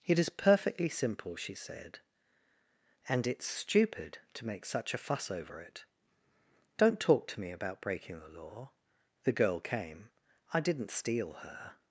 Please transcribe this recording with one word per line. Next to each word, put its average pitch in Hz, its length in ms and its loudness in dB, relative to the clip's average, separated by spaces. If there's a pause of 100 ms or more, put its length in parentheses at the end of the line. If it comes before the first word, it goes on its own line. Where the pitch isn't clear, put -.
"It 170 120 6
is 165 120 4
perfectly - 600 4
simple," 101 460 -2
she - 180 -8
said, 80 460 -12 (1080)
"and 127 200 2
it's - 180 -4
stupid - 760 0 (140)
to - 120 -12
make 107 200 -6
such - 280 -2
a 123 40 -4
fuss - 320 -2
over 85 320 -6
it. - 240 -16 (920)
Don't 220 220 6
talk - 300 6
to - 100 -10
me 90 120 -6
about 95 300 -6
breaking 90 380 -6
the 78 100 -16
law! 82 420 -12 (520)
The 131 80 4
girl 101 280 4
came; 90 500 -6 (440)
I 165 60 2
didn't 147 320 0
steal 113 420 -2
her." - 400 -14 (160)